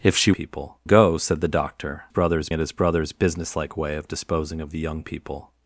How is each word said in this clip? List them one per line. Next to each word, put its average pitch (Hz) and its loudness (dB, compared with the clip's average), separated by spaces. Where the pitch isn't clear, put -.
"If 95 4
she - 4
people - -4
go," 98 6
said 78 -2
the 85 0
doctor, 76 -4
brother's 82 0
at 80 -2
his 78 -2
brother's 82 0
businesslike 82 -2
way 76 -4
of 76 -10
disposing 80 -4
of 76 -10
the 80 -6
young 78 -6
people. - -12